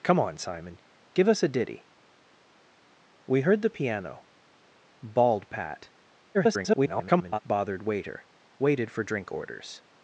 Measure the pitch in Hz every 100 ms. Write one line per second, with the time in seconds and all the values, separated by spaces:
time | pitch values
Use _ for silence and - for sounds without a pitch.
0 | - 180 101 76 - 85 87 85 _ _
1 | _ - 190 220 175 131 104 55 _ _
2 | _ _ _ _ _ _ _ _ _ _
3 | _ _ - 135 143 208 214 - 135 107
4 | 85 64 - _ _ _ _ _ _ _
5 | 113 110 120 107 - 113 80 71 - _
6 | _ _ _ 202 185 208 185 208 139 110
7 | 185 180 170 107 - 104 104 95 101 104
8 | 82 - - _ _ _ 139 139 110 -
9 | 104 107 90 78 - - - - _ _